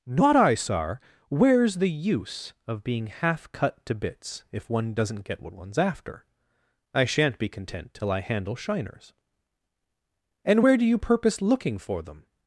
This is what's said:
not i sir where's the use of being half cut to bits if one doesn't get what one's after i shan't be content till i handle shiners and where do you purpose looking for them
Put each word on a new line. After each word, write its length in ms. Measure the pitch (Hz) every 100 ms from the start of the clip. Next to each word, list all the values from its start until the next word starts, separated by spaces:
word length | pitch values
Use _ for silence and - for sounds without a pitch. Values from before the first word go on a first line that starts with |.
not 300 | - 127 277
i 200 | 294 180
sir 440 | 113 - 90 78 110 _ _ _
where's 460 | 143 262 247 240
the 140 | 180 185
use 640 | 151 185 147 - - - _ -
of 160 | 110
being 240 | 123 117 110
half 440 | - 170 160 -
cut 340 | - 139 _
to 80 | -
bits 500 | 110 92 - - - _
if 180 | 104 -
one 240 | 113 113
doesn't 280 | 110 107 107
get 180 | - 101
what 120 | -
one's 260 | 95 92 104
after 480 | 190 147 - - _ _ _ _ _ _ _
i 100 | 131
shan't 340 | 123 - 151 113
be 120 | 107
content 440 | - 92 90 -
till 160 | - 104
i 120 | 95
handle 340 | - 107 95 123
shiners 580 | - 208 98 - - _ _ _ _ _ _ _ _ _ _ _ _ _ -
and 180 | 214
where 160 | 262 262
do 80 | 233
you 120 | 233
purpose 440 | - 233 220 -
looking 360 | 190 262 135 101
for 220 | - 90
them 260 | 80 76 _ _